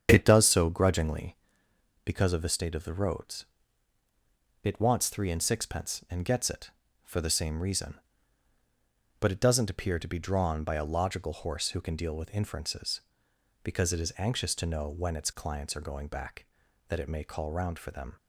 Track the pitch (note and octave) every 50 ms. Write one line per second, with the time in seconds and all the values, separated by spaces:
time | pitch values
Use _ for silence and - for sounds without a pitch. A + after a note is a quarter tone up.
0 | _ - A#2 G2 - - G#2+ A2 G#2+ - - G2 E2+ E2 E2+ - F#2+ F#2+ F2+ -
1 | D#2+ D#2 D#2 D#2+ D#2+ E2 - _ _ _ _ _ _ _ _ _ _ _ _ _
2 | _ - - - G2+ F2+ F2+ E2 E2 D#2+ - - F#2 E2 E2 D#2 - E2 E2 F#2
3 | G2+ F#2 D#2+ - - - - - - _ _ _ _ _ _ _ _ _ _ _
4 | _ _ _ _ _ _ _ _ _ _ _ _ - G#2 F#2+ - G#2 A#2+ A#2+ A2
5 | - - - - G2+ F#2 E2+ - - - A#2+ A2 - - - E2+ - - - -
6 | - _ F2+ F2+ F2+ - D#2+ D#2+ - - - - - - _ _ _ _ _ _
7 | _ - - F2+ D#2 D#2+ - - F2 D#2 D#2 D#2+ F2 G2 F#2+ - - - - -
8 | _ _ _ _ _ _ _ _ _ _ _ _ _ _ _ _ _ _ _ _
9 | _ _ _ _ - G2+ F#2+ - - B2 A#2+ C3 A#2 F#2+ F2+ - - G2 F2 E2
10 | - D#2+ F2+ E2+ E2 - F#2+ F#2+ F#2 E2 D#2 D#2 D#2 D#2+ D#2+ D2+ D2+ D2+ D#2+ E2+
11 | F2+ F#2+ - F2+ - D#2 D2+ - - F2 D2 D2+ - - - F#2 - - D#2+ D#2
12 | F2 E2 D2+ D#2+ D#2+ - - G2+ G#2 - - D#2 D#2 - - - - - - -
13 | _ _ _ _ _ _ _ _ _ _ _ _ _ - - - F#2 E2+ F2 E2
14 | E2 D#2+ - - F#2+ A2+ B2+ - - - - - - E2+ D#2+ D#2 D2 D2 D2 E2+
15 | F2 F2 D#2+ D2+ - - - - - D#2+ D2+ C#2+ D2 - - D2+ D2+ C#2+ C#2 C#2+
16 | D2 D#2 - C2+ - - - - - _ _ _ _ _ _ _ _ _ E2+ D#2+
17 | C#2+ C#2+ D#2+ D#2 D2+ - - - D#2 D2+ D#2 F2 F2+ F2 E2+ - - - - -
18 | C2+ B1 - _ _